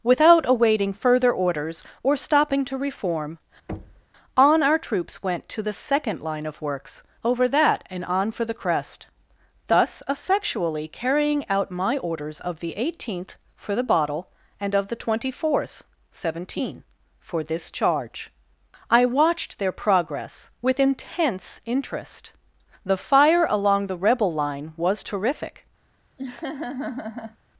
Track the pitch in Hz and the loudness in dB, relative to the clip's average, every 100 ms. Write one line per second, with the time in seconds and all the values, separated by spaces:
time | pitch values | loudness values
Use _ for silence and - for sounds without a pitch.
0 | 233 247 311 339 - 240 226 220 196 185 | 4 6 8 8 6 4 4 4 0 0
1 | 254 247 247 - 180 160 156 165 - - | 2 4 4 2 0 0 -4 -8 -16 -4
2 | 262 285 - 294 302 277 262 269 277 - | 0 0 2 2 2 0 -2 -4 -6 -4
3 | 185 165 151 165 _ _ - - - - | -4 -2 -4 -10 _ _ -12 -12 -12 -20
4 | _ _ _ - 277 320 285 311 - 196 | _ _ _ 4 6 6 2 0 0 -4
5 | 175 - 190 175 - - 208 202 - 277 | -4 -6 -4 -4 -6 -6 -6 -8 -2 -2
6 | 247 175 160 151 156 - 147 139 - - | 0 -4 -6 -6 -6 -6 -6 -6 -10 -20
7 | _ _ 233 240 247 285 277 147 - 185 | _ _ -2 0 2 4 2 2 -4 -8
8 | - 185 208 - 226 226 185 160 - - | -2 -2 -2 -4 -6 -4 -2 -2 -4 -16
9 | - _ _ _ _ _ - 175 254 - | -20 _ _ _ _ _ 2 2 2 -2
10 | - 277 - 403 - 220 170 156 156 - | -6 -6 0 0 0 -2 -2 -2 -8 -6
11 | 247 294 294 294 - 196 196 180 190 285 | 0 2 2 0 0 -2 0 -2 -2 -2
12 | 170 165 151 151 180 165 165 190 285 330 | -2 -4 -6 -6 -8 -4 -6 -2 -4 -4
13 | - 180 185 - _ _ - 208 254 175 | -6 -6 -8 -16 _ _ -4 -2 2 2
14 | 151 151 - _ _ _ 202 196 202 233 | 2 -4 -8 _ _ _ 0 0 0 -6
15 | - 220 262 - 311 240 131 - - _ | -2 -2 -4 -2 0 0 -2 -12 -20 _
16 | _ - 170 160 180 - 127 - _ _ | _ -6 -6 -4 -8 -6 -6 -8 _ _
17 | _ _ - 165 156 160 - - 202 151 | _ _ -6 -6 -2 -4 -6 -2 0 0
18 | 123 - - _ _ _ _ - _ 233 | -4 -12 -16 _ _ _ _ -20 _ 4
19 | 247 254 320 339 - - 190 - - 185 | 4 4 2 2 -6 -4 -4 -2 2 2
20 | 165 139 107 - - _ 247 262 269 262 | 0 -6 -8 -14 -20 _ -2 2 2 0
21 | - - 311 185 - - - 254 262 139 | -6 -2 -2 -2 -10 -12 -4 -4 -4 -8
22 | 123 - - _ _ _ _ - - 190 | -10 -16 -18 _ _ _ _ -14 -2 -2
23 | - 277 294 339 349 208 202 196 196 180 | 4 6 6 4 2 2 2 2 0 0
24 | 190 247 196 156 147 143 156 160 175 208 | 2 4 2 0 -2 -4 -10 -2 0 0
25 | - 202 208 302 - - _ _ _ _ | -4 -2 -2 -4 -10 -12 _ _ _ _
26 | _ _ 254 - 330 262 311 262 277 226 | _ _ -12 -8 -10 -8 -8 -6 -6 -8
27 | 214 220 226 _ _ | -10 -10 -14 _ _